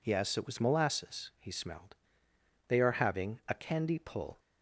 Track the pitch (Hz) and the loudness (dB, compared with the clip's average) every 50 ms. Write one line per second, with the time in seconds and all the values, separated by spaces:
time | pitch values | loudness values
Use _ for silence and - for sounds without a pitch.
0 | _ 113 104 92 101 - - 113 - - 113 - 117 123 147 160 156 147 - - | _ 2 2 2 2 0 -2 -4 -4 -6 -4 0 2 4 4 4 2 2 0 -4
1 | - - - - - - _ _ _ - 90 - - 85 82 80 90 104 - _ | -6 -8 -10 -12 -12 -12 _ _ _ -10 -10 -8 -8 -8 -10 -12 -14 -20 -20 _
2 | _ _ _ _ _ _ _ _ _ _ _ _ _ _ 123 123 123 123 120 - | _ _ _ _ _ _ _ _ _ _ _ _ _ _ 4 6 6 4 4 4
3 | 123 104 90 92 92 101 113 120 _ - - - - - 165 160 160 160 165 156 | 2 2 2 0 -2 -2 -4 -8 _ -6 -6 -6 -4 -4 -2 0 0 0 -2 -4
4 | _ - - 107 78 - - _ _ _ _ _ | _ -6 -6 -6 -6 -6 -10 _ _ _ _ _